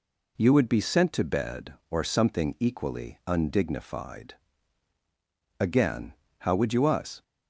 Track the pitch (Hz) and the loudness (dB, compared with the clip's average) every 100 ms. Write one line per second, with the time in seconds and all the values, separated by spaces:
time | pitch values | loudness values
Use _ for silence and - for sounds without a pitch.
0 | _ _ _ - 113 143 120 117 - 170 | _ _ _ 2 6 6 4 0 2 2
1 | 175 - 80 71 58 62 65 - _ 82 | 2 0 -2 -2 -4 -8 -14 -20 _ -4
2 | 78 - 110 - 76 67 117 120 71 62 | 0 2 2 2 -4 -2 -4 -2 -6 -6
3 | 58 - - 87 78 104 80 67 - - | -10 -12 -2 0 2 0 0 -4 -6 -10
4 | 62 53 - - _ _ _ _ _ _ | -10 -14 -18 -20 _ _ _ _ _ _
5 | _ _ _ _ _ _ 98 123 92 58 | _ _ _ _ _ _ 0 2 0 -2
6 | 58 - _ _ 92 92 117 117 147 117 | -12 -16 _ _ 0 0 2 0 0 0
7 | - - _ _ | -4 -16 _ _